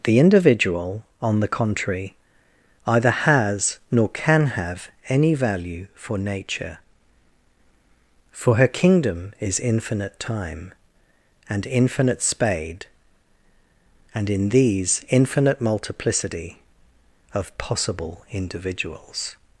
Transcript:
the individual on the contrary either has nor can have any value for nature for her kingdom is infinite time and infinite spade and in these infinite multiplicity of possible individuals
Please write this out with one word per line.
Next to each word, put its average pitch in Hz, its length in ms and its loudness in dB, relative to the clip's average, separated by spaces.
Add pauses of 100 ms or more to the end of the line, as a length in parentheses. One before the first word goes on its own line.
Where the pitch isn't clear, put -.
the 113 160 4
individual 110 840 4 (180)
on 110 200 2
the 104 60 0
contrary 98 680 -4 (720)
either 117 240 4
has 110 680 0 (140)
nor 113 180 4
can 156 380 2
have 90 420 -6 (200)
any 151 260 2
value 92 580 -4
for - 240 -6
nature 95 640 -6 (1500)
for - 240 0
her 127 120 6
kingdom 110 720 2
is 98 200 -4
infinite 110 600 -2
time 90 540 -8 (760)
and 101 200 -4
infinite 127 560 0
spade 85 640 -2 (1300)
and 104 140 -2
in 101 200 0
these 104 600 2
infinite 131 520 2
multiplicity 101 1000 -4 (720)
of 101 260 -6
possible 87 720 -6
individuals 92 1040 -8 (240)